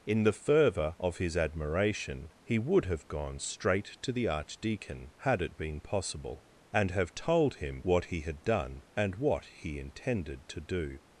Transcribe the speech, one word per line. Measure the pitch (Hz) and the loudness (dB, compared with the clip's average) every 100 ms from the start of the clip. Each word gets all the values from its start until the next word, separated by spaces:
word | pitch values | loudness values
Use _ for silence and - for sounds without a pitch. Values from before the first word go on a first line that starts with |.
In | - 107 | 2 4
the | 107 | 4
fervour | - - 147 139 95 78 - | 4 4 6 6 4 -2 0
of | 90 - | -2 0
his | 90 85 | 0 2
admiration | 80 80 76 82 107 - - 67 80 - | 0 0 -2 2 2 0 -6 -8 -10 -16
he | - 113 | -2 -2
would | 127 190 | 4 2
have | 92 80 - | 2 -4 -4
gone | 78 71 69 | -6 -6 -6
straight | - - 101 95 - - | -8 -2 2 2 -2 -8
to | - | -4
the | 123 104 | 0 0
archdeacon, | 76 78 - 110 107 - 65 64 - | 0 -4 -6 -4 -4 -6 -12 -12 -4
had | 135 117 | 0 0
it | 82 - | 0 -4
been | 78 76 | -6 -6
possible, | - 101 - 78 67 64 - - - | -2 -2 -2 -8 -10 -12 -16 -20 -2
and | 107 95 | 0 2
have | 92 87 | 0 -2
told | - - 170 143 | -2 2 4 4
him | - 71 65 | 0 -8 -4
what | 92 90 | 4 4
he | - 85 | 4 -4
had | 78 73 | -4 -4
done | - 107 65 67 - | 0 0 0 -10 -8
and | - 101 | -2 -2
what | 92 143 76 | 2 0 0
he | - - 82 71 | -2 -12 -8 -8
intended | 67 - - 117 76 65 - | -8 -6 -2 -2 -4 -10 -12
to | - | -12
do. | 78 92 73 67 - - | -4 -4 -4 -8 -18 -20